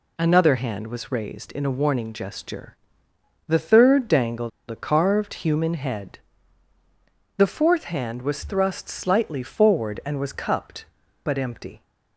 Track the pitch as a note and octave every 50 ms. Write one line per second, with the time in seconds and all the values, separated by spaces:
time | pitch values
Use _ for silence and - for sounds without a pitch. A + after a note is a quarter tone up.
0 | _ _ _ - E3+ E3 F3 F3+ E3+ D#3 C3 A2+ A#2+ A#2 G#2 G2+ G#2+ A2 A#2+ A#2+
1 | - - C3 A#2 G#2+ - - - - - - C#3 C#3+ C#3 C3 B2+ D3 D3 C#3 B2
2 | A2+ A2 A2 - G#2 G2+ - - - - - - - - _ _ _ _ _ _
3 | _ _ _ _ _ _ _ _ _ - D#3+ D#3 - - A3 A3+ B3 C4 C#4 C#4+
4 | A#3+ G#3+ E3 C3+ A#2+ A#2 A#2 A2+ A#2+ A#2 _ _ _ - A#2 - - - D3+ D#3
5 | E3+ F#3+ G3+ G#3+ G#3 - - - - D#3+ D3+ D#3 E3 E3 E3+ D3 C3 C#3 A#2 G#2
6 | G2+ F2+ - - _ _ _ _ _ _ _ _ _ _ _ _ _ _ _ _
7 | _ _ _ _ _ _ _ - G3 F#3 - - D4 E4 F4 D#4+ - - E3 C#3+
8 | B2 A#2 A#2 A#2+ B2 C#3 C#3+ - - - G3 F#3+ F#3+ F#3+ - - - - - -
9 | - F3+ F#3 A3+ A#3 - D#3 C3 B2 - - - G#3+ A3 F#3+ C3+ A2 G#2+ G#2+ G#2+
10 | - D3 D3 C#3 C#3 C#3 - - - - F3 A2 - - - - - _ _ _
11 | _ _ _ _ _ D3+ C#3 C3 C3+ A#2+ A#2 - - F#2+ F2 - _ _ _ _
12 | _ _ _